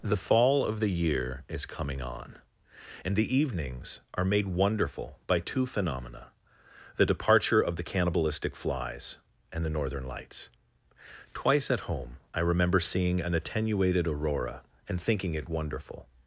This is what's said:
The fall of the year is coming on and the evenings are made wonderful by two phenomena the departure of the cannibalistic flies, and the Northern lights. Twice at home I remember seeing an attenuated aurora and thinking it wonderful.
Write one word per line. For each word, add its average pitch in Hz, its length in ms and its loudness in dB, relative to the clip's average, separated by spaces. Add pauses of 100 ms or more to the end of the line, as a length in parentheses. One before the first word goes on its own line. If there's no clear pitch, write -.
The 101 140 2
fall 123 480 4
of 110 140 -2
the 107 100 2
year 67 580 0
is 78 200 -4
coming 67 340 -6
on 60 380 -10 (640)
and 98 140 0
the 117 180 2
evenings 80 640 -2 (140)
are 92 100 0
made 101 240 2
wonderful 90 720 0 (100)
by 90 120 4
two 127 260 -2
phenomena 64 640 -4 (680)
the 104 80 6
departure 107 600 4
of 85 160 0
the 87 60 -6
cannibalistic 82 720 0
flies, 62 640 -4 (320)
and 82 120 -2
the 78 60 0
Northern 69 380 -4
lights. - 420 -4 (840)
Twice 139 360 2
at 120 120 0
home 64 360 -6 (160)
I 85 60 -2
remember 87 400 4
seeing 90 420 2
an 85 140 -2
attenuated 92 720 0
aurora 73 540 -2 (260)
and 90 120 -2
thinking 92 360 0
it 78 140 -6
wonderful. - 580 -6 (180)